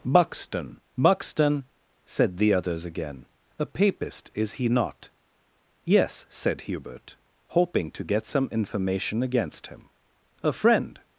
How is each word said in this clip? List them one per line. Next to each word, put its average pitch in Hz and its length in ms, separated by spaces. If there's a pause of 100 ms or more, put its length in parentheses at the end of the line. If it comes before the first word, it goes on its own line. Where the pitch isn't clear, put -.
"Buxton, 104 760 (160)
Buxton?" 147 680 (400)
said 98 320
the 104 160
others 87 320
again. 76 420 (320)
"A 147 60
Papist, - 680
is 107 200
he 123 140
not?" 113 420 (760)
"Yes," - 460
said - 320
Hubert, 67 560 (300)
hoping 101 440
to - 120
get 101 240
some 135 260
information 98 720
against 123 460
him. - 220 (520)
"A 156 100
friend?" 131 480 (180)